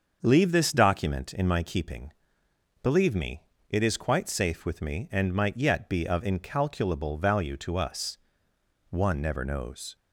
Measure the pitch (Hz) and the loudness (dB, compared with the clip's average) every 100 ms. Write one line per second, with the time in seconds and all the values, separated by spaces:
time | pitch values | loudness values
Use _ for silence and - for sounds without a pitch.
0 | _ _ - 143 190 170 156 - 101 95 | _ _ 6 6 6 2 2 6 4 4
1 | 78 71 65 - 92 85 82 95 82 62 | -2 -2 -6 0 2 2 0 -4 -4 -10
2 | 69 _ _ _ _ _ _ _ 120 160 | -12 _ _ _ _ _ _ _ 0 2
3 | 190 101 64 65 _ _ _ 104 110 - | 2 0 -4 -8 _ _ _ 0 0 0
4 | - 151 - - 90 82 - 82 76 78 | -2 -2 -2 -2 -2 -2 -6 -6 -6 -6
5 | 156 98 95 92 104 117 143 95 - 92 | -4 0 0 2 0 0 0 0 -2 -2
6 | 82 87 98 92 - 143 147 - 98 76 | 0 0 0 -4 -2 -2 -2 -2 -2 0
7 | 78 76 101 104 76 69 - 87 78 - | -4 0 0 0 -2 -6 -4 -2 -2 -4
8 | - - _ _ _ _ _ _ _ 87 | -8 -10 _ _ _ _ _ _ _ 0
9 | 98 76 78 69 65 71 60 - - - | 0 0 -2 -2 -4 -4 -6 -10 -16 -16
10 | _ | _